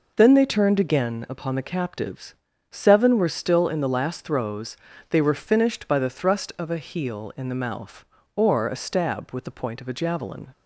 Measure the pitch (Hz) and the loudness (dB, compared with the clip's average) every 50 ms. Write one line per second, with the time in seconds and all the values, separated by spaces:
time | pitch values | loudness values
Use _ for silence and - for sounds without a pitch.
0 | _ _ _ - 214 247 277 269 277 269 - 214 202 202 202 196 190 - 156 139 | _ _ _ 6 8 8 8 6 4 2 2 2 2 2 2 2 2 2 2 0
1 | 123 117 117 113 120 - 131 - - 135 131 131 131 - 180 185 180 180 - - | 0 -2 -4 -8 -8 -10 -12 -8 -6 -4 -4 -4 -4 -4 -4 -4 -4 -4 -4 -6
2 | - 98 92 - - - - _ _ _ _ _ _ _ - - - 208 202 208 | -6 -6 -6 -12 -16 -20 -20 _ _ _ _ _ _ _ -20 2 6 6 6 8
3 | 233 247 247 220 180 156 - - - - 175 170 175 - 160 156 143 131 127 123 | 6 4 4 4 2 0 -2 -4 0 2 2 4 4 2 0 -2 -2 -2 0 -2
4 | 135 160 175 - _ - 151 131 113 107 104 104 113 - - _ _ - - - | -2 -4 -6 -10 _ -4 -2 -2 -2 -2 -6 -8 -10 -12 -16 _ _ -20 -20 -20
5 | - _ - 160 147 147 143 - - - 220 220 226 233 - - - - 147 139 | -6 _ 0 2 2 2 0 -2 0 0 2 2 2 0 -2 -6 -4 -2 -2 0
6 | 131 127 - - - 185 202 196 - - - - 170 156 170 160 - - - 175 | 0 -2 -4 -2 0 0 0 0 -4 -12 -10 -10 -6 -6 -6 -8 -8 -8 -6 -6
7 | 143 123 110 104 110 101 - - 131 127 127 127 127 120 101 - 98 - - - | -6 -4 -6 -8 -10 -12 -10 -8 -6 -6 -4 -4 -4 -6 -6 -8 -10 -14 -18 -20
8 | _ _ _ _ _ _ _ - 220 214 151 117 110 - - - - - - 185 | _ _ _ _ _ _ _ 0 2 4 4 2 0 -2 -4 -6 -10 -4 -2 -2
9 | 175 147 110 - 80 - - 127 _ 131 - - - 117 117 - 123 127 127 - | -2 -2 -4 -6 -8 -10 -10 -10 _ -10 -10 -8 -8 -8 -8 -8 -10 -10 -6 -4
10 | 165 165 170 160 127 - - - - 127 - _ _ | -4 -4 -4 -4 -6 -8 -10 -12 -14 -16 -20 _ _